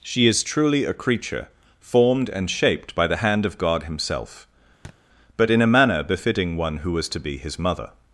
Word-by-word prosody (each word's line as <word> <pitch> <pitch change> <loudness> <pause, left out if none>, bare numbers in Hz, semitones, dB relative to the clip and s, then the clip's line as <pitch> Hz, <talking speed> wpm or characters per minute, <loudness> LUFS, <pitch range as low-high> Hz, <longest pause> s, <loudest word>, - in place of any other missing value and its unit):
She 125 -1 +2
is 115 -1 +5
truly 145 +4 +1
a - - -3
creature 120 -5 -3 0.3
formed 125 +1 +3
and 95 -2 -5
shaped 90 - 0
by - - +3
the - - -2
hand 105 0 +1
of 100 - -4
God 85 -2 -1
himself, 80 -1 -7 0.9
but 115 - +3
in 115 +1 +5
a 115 0 +4
manner 135 0 +5
befitting 95 -3 -2
one 80 -2 -3
who 80 +4 -6
was 85 -1 -2
to - - -6
be 70 -2 -7
his 70 - -9
Mother. - - -4
105 Hz, 190 wpm, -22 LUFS, 85-120 Hz, 0.9 s, is